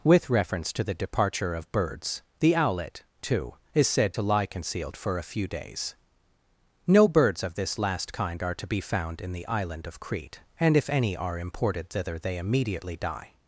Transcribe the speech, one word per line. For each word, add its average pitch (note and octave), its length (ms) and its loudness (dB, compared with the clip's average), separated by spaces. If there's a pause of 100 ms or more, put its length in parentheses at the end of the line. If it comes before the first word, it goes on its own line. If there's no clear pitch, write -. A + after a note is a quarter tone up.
With E3 280 6
reference F#2+ 420 0
to A2+ 100 0
the F#2+ 120 -2
departure F#2+ 580 0
of D#2+ 180 -6
birds, - 520 -2 (160)
the D#3+ 160 4
owlet, A2+ 480 -2 (180)
too, G#2+ 320 -2 (220)
is D3 120 6
said G#2+ 280 2
to A2 100 -4
lie G#2 240 2
concealed E2+ 500 -6
for F#2 220 -2
a E2+ 60 -6
few G2 240 -4
days. - 480 -8 (880)
No G#3 220 8
birds C3+ 340 4
of F2+ 140 -6
this G2 220 -4
last F#2+ 340 -2
kind F2 280 -4
are F2+ 140 -2
to - 120 -8
be G2+ 140 0
found E2 400 -4
in F#2 120 -6
the F2 160 -8
island E2 400 -4
of - 100 -12
Crete, - 400 -8 (220)
and D#3+ 160 6
if - 120 4
any B2 280 0
are F2 200 -4
imported F2 540 -4
thither, F2+ 260 -4
they F2+ 220 -4
immediately F#2+ 560 -2
die. D#2+ 380 -6 (160)